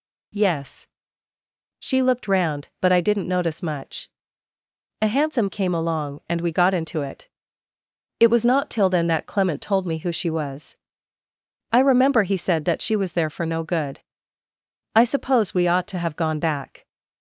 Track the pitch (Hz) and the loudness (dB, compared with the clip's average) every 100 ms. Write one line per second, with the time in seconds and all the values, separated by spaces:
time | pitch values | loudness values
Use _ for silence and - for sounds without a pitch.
0 | _ _ _ 196 202 151 139 - - _ | _ _ _ 0 0 0 -6 -12 -16 _
1 | _ _ _ _ _ _ _ _ - 262 | _ _ _ _ _ _ _ _ -4 0
2 | 254 247 - 190 170 147 - _ 185 180 | 0 0 0 0 0 -4 -8 _ 2 2
3 | 175 208 180 180 170 - 165 143 - - | 2 0 0 0 -2 -4 -6 -6 -8 -10
4 | - _ _ _ _ _ _ _ _ _ | -10 _ _ _ _ _ _ _ _ _
5 | 214 240 311 - 196 - 185 170 165 160 | 0 0 0 0 -2 0 0 0 0 -2
6 | 147 143 - 170 170 160 180 185 160 160 | -4 -8 -4 -2 0 2 2 2 -2 -4
7 | 139 - - _ _ _ _ _ _ _ | -4 -8 -18 _ _ _ _ _ _ _
8 | _ _ 233 226 233 262 - - 190 175 | _ _ 4 4 4 2 0 0 2 2
9 | 170 160 - - 190 143 - 196 180 160 | 2 0 -2 -2 0 -2 -2 -2 0 -4
10 | 175 170 170 160 143 139 - - _ _ | -2 -2 -2 -2 -4 -6 -10 -12 _ _
11 | _ _ _ _ _ _ _ 240 269 247 | _ _ _ _ _ _ _ 2 4 4
12 | 269 254 185 190 - 165 151 - - 214 | 4 2 0 -2 0 0 0 -2 0 0
13 | 190 - 156 - 165 165 160 170 143 - | 0 -2 -2 -4 -4 -4 -2 -2 -2 -8
14 | _ _ _ _ _ _ _ _ _ 220 | _ _ _ _ _ _ _ _ _ 2
15 | 240 269 - 254 214 180 175 180 - 175 | 2 0 2 0 2 0 2 0 -2 -4
16 | 170 - 160 156 160 147 - - _ _ | -4 -2 -2 0 -2 -2 -8 -18 _ _
17 | _ _ | _ _